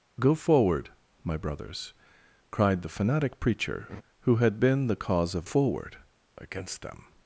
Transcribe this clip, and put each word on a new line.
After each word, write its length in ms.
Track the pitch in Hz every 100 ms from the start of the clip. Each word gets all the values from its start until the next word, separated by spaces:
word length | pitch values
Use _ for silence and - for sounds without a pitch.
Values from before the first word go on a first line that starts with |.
| _ -
'Go 160 | 127
forward, 560 | 156 - 147 98 76 - - _ _
my 140 | 85 80
brothers,' 560 | 78 73 - - - _ _ _ _ _ _
cried 300 | - 101 92
the 80 | 82
fanatic 500 | - 104 151 135 -
preacher, 640 | - 104 - 50 - 98 _ _
who 160 | - 113
had 220 | 117 107
been 280 | 127 135 127
the 80 |
cause 400 | 101 - 87 85
of 120 | 90
forward 540 | 82 139 135 65 50 - - _ _ -
against 440 | - - 95 -
them! 260 | - 50 - _